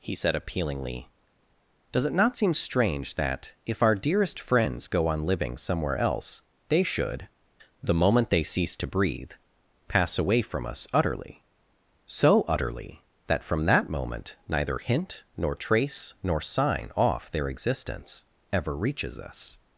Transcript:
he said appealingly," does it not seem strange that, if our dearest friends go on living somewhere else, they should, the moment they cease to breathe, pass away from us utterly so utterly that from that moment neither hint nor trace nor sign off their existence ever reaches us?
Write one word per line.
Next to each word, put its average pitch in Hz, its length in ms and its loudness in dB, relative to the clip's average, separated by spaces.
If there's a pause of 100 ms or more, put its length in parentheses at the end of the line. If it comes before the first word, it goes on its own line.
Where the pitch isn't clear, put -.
he - 140 -6
said 82 200 0
appealingly," 69 720 -6 (800)
does 127 140 0
it 139 80 -4
not 208 240 2
seem 185 160 2
strange 85 640 -2
that, 67 380 -4 (120)
if - 180 -2
our 110 120 4
dearest 175 440 -2
friends 78 480 0
go 82 200 0
on 78 180 -2
living 78 320 -2
somewhere 78 400 0
else, 85 440 -2 (280)
they 170 140 2
should, 62 460 -4 (540)
the 87 120 2
moment 104 340 4
they 85 140 4
cease - 340 2
to - 100 -4
breathe, 80 440 -2 (580)
pass 90 300 2
away 104 240 2
from 65 220 -6
us - 280 0
utterly 80 520 -2 (680)
so 180 320 6
utterly 58 600 -4 (240)
that - 160 0
from 80 240 0
that 147 200 4
moment 62 500 -6 (100)
neither 71 320 -2
hint - 460 -4 (120)
nor 80 180 -2
trace - 680 2
nor 82 180 0
sign 127 560 0
off 95 340 0
their 71 180 -2
existence - 760 -2 (260)
ever 78 240 -2
reaches 80 440 -4
us? - 400 -2 (180)